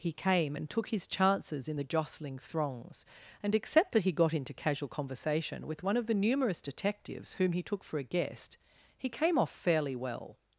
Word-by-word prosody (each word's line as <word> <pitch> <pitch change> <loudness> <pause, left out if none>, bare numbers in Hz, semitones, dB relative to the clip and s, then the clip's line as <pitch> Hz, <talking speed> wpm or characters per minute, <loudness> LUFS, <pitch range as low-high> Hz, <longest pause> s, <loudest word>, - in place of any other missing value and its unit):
He 170 -1 -2
came 165 -3 +2
and 150 - -5
took 225 +9 -2
his 215 -6 -1
chances 190 -8 +2
in 155 - -3
the 140 - -2
jostling 150 -2 -2
throngs; 140 -4 -5 0.4
and 205 +1 0
except 310 - +4
that 220 -5 +4
he 185 -3 +2
got 165 -1 +4
into 145 -5 -3
casual 145 -2 -1
conversation 150 +4 -3
with 155 +2 -6
one 200 +5 +2
of 240 - 0
the 225 - +2
numerous 220 - +2
detectives 200 +9 -4
whom 185 -1 +2
he 180 +1 -1
took 200 +2 -5
for 155 - -4
a - - -2
guest 175 +7 -3 0.4
he 260 - -4
came 315 +7 +2
off - - +3
fairly 155 -6 +1
well. 125 -1 -6
165 Hz, 200 wpm, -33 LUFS, 145-205 Hz, 0.4 s, except